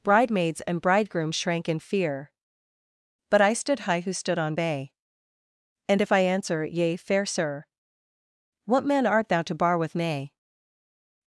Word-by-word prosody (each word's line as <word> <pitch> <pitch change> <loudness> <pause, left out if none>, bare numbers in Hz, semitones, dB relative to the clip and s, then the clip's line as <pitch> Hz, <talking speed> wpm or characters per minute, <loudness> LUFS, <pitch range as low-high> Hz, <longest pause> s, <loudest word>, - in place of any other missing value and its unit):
Bridemaids 200 -6 +3
and 170 -1 -4
bridegroom 185 -4 +1
shrank 170 +1 -2
in 160 -1 -1
fear, 150 -7 -3 1.0
But 205 0 +6
I 200 +1 +6
stood 280 +3 -1
high 175 -4 0
who 190 +1 -5
stood 175 -1 -2
on 155 -1 -2
bay: 150 -5 -3 1.0
"And 200 +1 +4
if 210 - -1
I 200 - +6
answer 185 -3 0
yea, 170 +1 -1
fair 195 +2 -1
Sir, 150 -6 -3 1.0
What 260 +5 +2
man 280 -4 +2
art 215 +1 +3
thou 170 -2 +2
to 175 - -6
bar 175 +2 +2
with 165 +2 -4
nay?" 150 -5 -3
175 Hz, 155 wpm, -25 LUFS, 165-200 Hz, 1.0 s, But